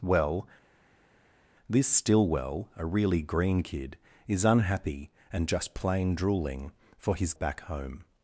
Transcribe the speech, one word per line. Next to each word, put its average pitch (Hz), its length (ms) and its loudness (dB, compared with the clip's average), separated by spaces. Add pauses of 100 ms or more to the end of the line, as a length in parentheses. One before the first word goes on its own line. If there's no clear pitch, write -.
Well, 87 460 0 (1200)
this 131 180 2
Stillwell 82 880 2
a 85 100 -6
really 92 360 2
green 90 420 0
kid 69 320 -8 (320)
is 98 160 0
unhappy 95 680 2 (200)
and 82 160 -2
just - 260 -2
plain 92 400 0
drooling 78 600 -2 (240)
for 98 180 -2
his 85 180 -2
back - 280 -4
home. 67 440 -10 (200)